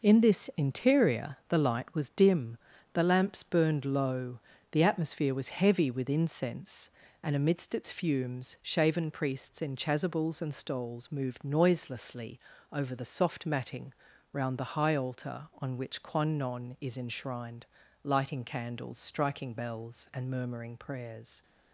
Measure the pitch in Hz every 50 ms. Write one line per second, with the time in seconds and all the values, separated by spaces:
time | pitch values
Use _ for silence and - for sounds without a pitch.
0 | - 208 208 226 220 226 190 - - - - - 143 135 - - - 254 269 285
1 | 240 151 117 110 - - 135 - _ _ - 160 147 127 117 120 - - _ 160
2 | 143 - _ - 196 196 190 156 120 113 117 - _ _ - - _ _ _ 175
3 | 165 180 180 185 190 196 - - - _ - 170 160 156 156 143 131 139 139 139
4 | 135 131 131 127 127 123 123 117 _ - - _ _ _ - 151 160 196 208 -
5 | 160 - - - 151 139 131 131 131 - - - 180 202 196 190 160 131 120 131
6 | 123 - 143 156 165 160 - - - 120 117 226 196 - - - - - _ _
7 | - - _ _ - 160 143 139 143 156 175 - - - - 220 - - - -
8 | 180 165 143 131 127 123 123 127 131 - - _ _ - - 175 156 160 151 170
9 | 165 156 - - 160 139 135 135 - - - - 165 143 135 - - 160 147 151
10 | 185 175 160 160 156 160 160 - 170 151 139 - - - 143 127 123 117 120 120
11 | 117 - 151 139 135 127 123 - - 139 143 156 170 180 180 160 - - 131 117
12 | - - - 120 113 113 120 - _ - - - - _ - 147 143 127 127 117
13 | 123 - - - 185 165 - - - 160 151 135 123 - - 123 - 135 - _
14 | _ - - _ _ _ - 143 131 131 131 123 131 - - 156 151 156 156 143
15 | 131 127 123 - - 135 120 123 151 - _ - 143 131 127 123 131 - - -
16 | - - - 156 151 156 156 147 139 127 123 123 123 123 127 _ 143 131 110 131
17 | 123 120 - - - 139 123 120 120 117 117 117 - _ _ - - _ _ _
18 | _ 143 139 135 135 - 151 131 117 - - 131 117 120 120 117 127 123 123 -
19 | - - - - 147 139 135 - 135 127 110 117 120 120 117 110 113 117 123 -
20 | - - - 131 127 127 131 127 123 123 120 117 117 117 117 113 - - 139 127
21 | 120 117 113 110 117 - - - _ _ _ _ _ _